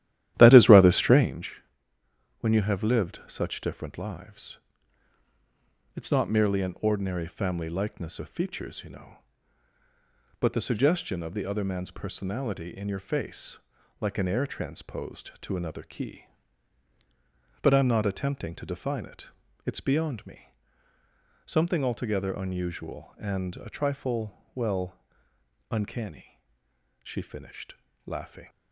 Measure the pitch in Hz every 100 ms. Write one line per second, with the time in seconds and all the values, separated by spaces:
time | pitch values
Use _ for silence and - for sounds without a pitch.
0 | _ _ _ - 120 127 113 101 92 -
1 | - 139 95 69 - - _ _ _ _
2 | _ _ _ _ 113 110 101 98 110 120
3 | 87 - - - 90 - - - 76 -
4 | 104 85 - - - - _ _ _ _
5 | _ _ _ _ _ _ _ _ _ -
6 | - 139 107 110 104 98 92 87 107 104
7 | 95 90 82 - 95 87 82 87 104 -
8 | 82 - 78 - 185 - - - - -
9 | - - _ _ _ _ _ _ _ _
10 | _ _ _ _ 120 113 - 110 139 175
11 | - 87 82 101 92 104 98 92 90 -
12 | 95 - 95 110 135 95 87 95 101 98
13 | - 151 - - - - _ _ _ _
14 | 104 - 92 107 139 - 76 80 - 78
15 | 73 - - - - 92 85 80 - -
16 | 131 - - _ _ _ _ _ _ _
17 | _ _ _ _ _ _ - 139 131 113
18 | 104 - 139 139 82 82 82 87 139 139
19 | - - - _ _ _ - - - 143
20 | 160 117 - - - _ _ _ _ _
21 | _ _ _ _ - 165 175 165 131 117
22 | 113 101 95 90 95 90 90 85 80 71
23 | - - 104 95 92 - - - 143 139
24 | 131 120 107 - _ - 113 95 90 -
25 | _ _ _ _ _ _ _ 110 104 123
26 | 107 78 - _ _ _ _ _ _ _
27 | - - - 73 67 - - - _ _
28 | - 78 73 - - _ _